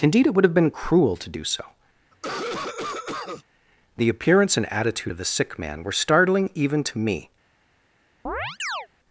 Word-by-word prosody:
Indeed 225 - +5
it 315 - +3
would 195 - +4
have 190 -3 +6
been 165 -4 +5
cruel 165 - +2
to - - -11
do - - -10
so. - - -2 2.3
The 115 -1 +2
appearance 185 - +4
and 110 -3 -1
attitude 110 -1 -2
of 90 - -7
the 90 - -9
sick - - -1
man 80 -1 -8
were 100 - -6
startling 185 - +4
even 150 -2 0
to 115 - -4
me. 110 -3 -3
150 Hz, 145 wpm, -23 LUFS, -, 2.3 s, have